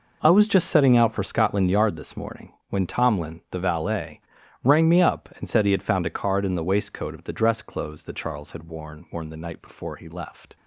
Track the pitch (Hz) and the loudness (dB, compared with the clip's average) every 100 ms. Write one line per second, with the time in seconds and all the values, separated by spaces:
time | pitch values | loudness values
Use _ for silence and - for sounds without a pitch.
0 | _ _ 156 196 214 190 - 156 135 123 | _ _ 4 6 6 2 4 4 6 6
1 | 117 - - - 110 101 92 98 110 78 | 4 0 -4 0 0 2 2 4 2 -2
2 | - - 82 - - _ _ 98 90 - | -10 -10 -10 -12 -16 _ _ -2 -2 2
3 | 123 101 80 82 _ 90 90 82 87 107 | 2 2 -2 -8 _ -4 -2 -2 -2 -4
4 | 80 80 _ _ _ _ 123 151 165 170 | -6 -14 _ _ _ _ 2 4 4 4
5 | 156 80 - - 98 113 101 95 - 95 | 2 0 -12 -10 0 2 2 0 0 -2
6 | 87 - 101 98 98 90 82 104 - - | -2 -4 -2 0 0 -2 0 0 -2 -6
7 | 78 78 - 82 110 113 - - 78 78 | -8 -8 -10 0 0 0 -6 -6 -6 -8
8 | - 78 82 73 76 85 82 80 78 78 | -10 -8 -6 -8 -10 -12 -10 -10 -10 -12
9 | - 85 80 80 85 87 - - 85 78 | -10 -8 -6 -8 -8 -10 -16 -10 -10 -8
10 | 82 85 80 - - - | -10 -10 -10 -14 -20 -20